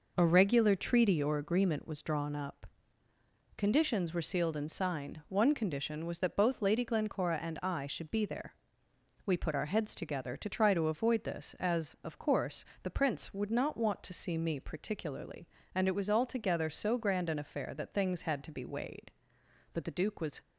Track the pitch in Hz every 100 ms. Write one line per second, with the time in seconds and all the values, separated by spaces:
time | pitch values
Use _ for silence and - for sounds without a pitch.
0 | _ - 170 175 196 233 214 196 - 240
1 | 220 160 147 147 147 180 190 151 - 147
2 | - 151 147 147 143 - - _ _ _
3 | _ _ _ _ _ - 208 269 320 208
4 | 170 170 160 180 165 151 151 - 185 160
5 | 139 156 - 190 247 294 196 139 - 151
6 | 165 170 180 - 220 262 202 220 240 226
7 | 214 - 180 165 165 160 190 165 143 -
8 | 156 220 208 143 - _ _ _ _ _
9 | _ _ - 180 - 143 139 208 214 -
10 | 151 139 131 135 202 - 214 180 156 156
11 | 226 233 - - - - 180 170 151 -
12 | 165 - - 208 131 - - - - -
13 | 269 160 - 196 202 233 285 - 220 196
14 | - - - 165 165 147 - 156 - -
15 | 156 131 - - - _ _ 190 185 190
16 | 190 214 247 254 202 170 160 - 214 240
17 | 214 185 170 151 147 147 127 143 - 208
18 | 190 175 - 143 147 147 123 139 - -
19 | - _ _ _ _ _ _ - 151 147
20 | 208 - 156 - _